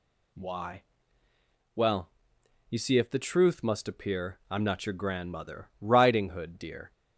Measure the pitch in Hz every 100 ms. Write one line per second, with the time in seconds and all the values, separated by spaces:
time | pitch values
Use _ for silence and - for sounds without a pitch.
0 | _ _ _ - 92 90 87 95 _ _
1 | _ _ _ _ _ _ _ - 113 98
2 | 90 _ _ _ _ _ _ 117 - 123
3 | 113 135 - 175 180 - 113 104 - -
4 | 101 92 90 98 _ 98 104 92 107 92
5 | 98 92 87 82 78 78 - _ 104 123
6 | 127 113 95 87 82 87 80 78 - _
7 | _